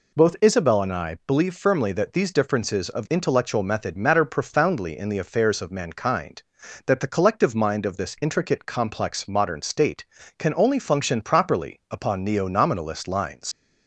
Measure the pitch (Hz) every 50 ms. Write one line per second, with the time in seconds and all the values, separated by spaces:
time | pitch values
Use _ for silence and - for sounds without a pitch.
0 | _ _ _ 151 160 170 175 - - 214 - 247 165 127 110 101 98 95 92 90
1 | 85 80 82 - _ - 135 143 175 185 175 - - 196 202 160 117 98 90 98
2 | 101 - - 175 202 180 - 151 131 - - 120 107 - 110 98 90 - - 117
3 | 110 - 156 180 170 165 135 123 120 - - 110 95 95 107 107 - 98 80 95
4 | 104 139 160 165 156 - - 147 127 - - 147 156 185 180 117 90 82 76 62
5 | 98 104 104 98 90 - - 117 110 110 101 - 101 82 95 95 87 82 - -
6 | - 123 123 92 71 - - - _ _ _ _ - - - - _ - 131 -
7 | - 135 - - 175 214 226 _ 208 147 110 113 110 104 104 104 98 101 87 -
8 | 92 - - - 147 156 - - 160 - 139 - - - - 127 117 107 - -
9 | 104 90 - - - - 98 104 104 90 82 73 - - - - 156 107 76 -
10 | - _ _ - - - _ _ - 160 - 151 196 254 285 254 - - 151 143
11 | - - 135 117 - - 156 165 185 - 139 92 76 - - _ _ _ - -
12 | - 120 101 95 92 104 107 101 95 92 92 107 127 135 120 90 78 80 78 -
13 | - 90 90 98 92 73 71 60 - - - _ _ _ _ _ _